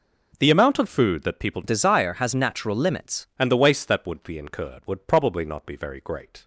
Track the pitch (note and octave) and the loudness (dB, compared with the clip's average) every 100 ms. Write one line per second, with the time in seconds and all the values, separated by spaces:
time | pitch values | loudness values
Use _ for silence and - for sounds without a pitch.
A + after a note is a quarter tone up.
0 | _ _ _ _ C#3 D#3 B3+ C#4 A3+ - | _ _ _ _ 4 6 6 4 -2 2
1 | A2 E2 F2+ - G#2 - - G#2+ - B3+ | 2 2 -4 -4 -6 -6 -4 0 2 2
2 | F2+ F2+ B2 C3 B2+ - A2+ G#2 F3 C3+ | 0 -4 -4 -2 -2 -4 -6 -2 -2 -4
3 | - - - - B2+ B2 C#3+ C#3+ - G#2 | -8 -10 -10 -4 0 4 4 2 0 -2
4 | F2+ D#2+ - D#2 D2 - D2+ B1+ - F#2+ | -2 -10 -10 -12 -10 -10 -10 -10 -10 -10
5 | - D#3+ C#3 F2 D#2 D2+ - D2 D2 C2+ | 0 2 2 -2 -6 -8 -12 -10 -10 -10
6 | - D#2 - - | -10 -12 -12 -20